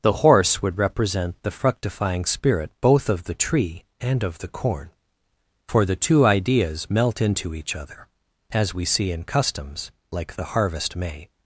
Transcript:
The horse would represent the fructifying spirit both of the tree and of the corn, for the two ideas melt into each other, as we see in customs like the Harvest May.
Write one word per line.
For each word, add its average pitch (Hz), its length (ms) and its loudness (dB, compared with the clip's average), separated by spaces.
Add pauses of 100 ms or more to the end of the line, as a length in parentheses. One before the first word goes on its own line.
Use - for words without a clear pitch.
The 104 200 2
horse 113 400 6
would 95 160 -4
represent 95 640 -2
the 104 80 -4
fructifying 95 720 -2
spirit 87 460 -2 (100)
both 135 260 4
of 92 180 -2
the 85 100 -6
tree 90 500 -2 (140)
and 123 240 -2
of 87 160 -6
the - 80 -10
corn, 87 420 -4 (800)
for 107 180 4
the 92 100 0
two 151 300 4
ideas 98 640 2
melt 117 320 0
into 101 320 0
each 80 220 -8
other, - 320 -14 (440)
as 107 220 0
we 90 100 -4
see 92 280 -2
in 85 120 -6
customs - 680 -4 (180)
like 85 280 -6
the 90 200 -6
Harvest 87 380 -2
May. 82 360 -8 (140)